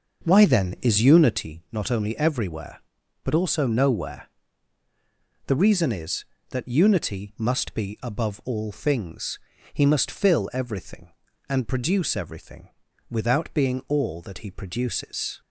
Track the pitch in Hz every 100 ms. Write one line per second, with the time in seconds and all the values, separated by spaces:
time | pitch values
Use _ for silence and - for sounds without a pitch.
0 | _ _ 165 196 202 117 92 - 127 95
1 | 123 165 139 - 85 80 _ 110 98 117
2 | 104 - 156 139 95 78 73 - _ _
3 | _ _ - 156 185 - 131 113 139 107
4 | 73 69 - _ _ _ _ _ _ _
5 | _ _ _ _ - 135 214 190 160 95
6 | 80 - - _ _ 131 - 123 208 196
7 | - 98 101 - 110 127 - - 98 104
8 | 123 107 110 101 - 110 107 - 147 135
9 | 87 78 - - _ _ - - 143 147
10 | - - 202 139 98 131 123 101 - -
11 | 87 _ _ _ _ 135 120 127 123 196
12 | 160 104 87 80 - 71 - _ _ _
13 | _ 113 110 135 - - 135 127 _ 147
14 | 110 82 92 95 101 - 92 117 123 -
15 | - - - - _